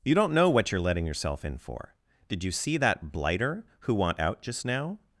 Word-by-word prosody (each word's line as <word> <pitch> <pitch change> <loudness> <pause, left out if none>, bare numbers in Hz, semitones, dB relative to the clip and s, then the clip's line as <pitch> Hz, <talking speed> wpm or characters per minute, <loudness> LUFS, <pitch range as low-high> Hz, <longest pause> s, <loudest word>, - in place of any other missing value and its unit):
"You 145 +4 +4
don't 210 -5 +4
know 175 +3 +7
what 115 - +4
you're 95 -3 0
letting 85 -1 0
yourself 75 -2 -4
in 70 -4 -6
for. - - -13 0.3
Did 90 - -5
you 95 - -2
see 150 - 0
that 85 - +2
blighter 120 - -1 0.2
who 125 - 0
want 90 -6 +1
out 80 0 -1
just 120 0 -6
now? 145 +11 -2
105 Hz, 220 wpm, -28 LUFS, -, 0.3 s, know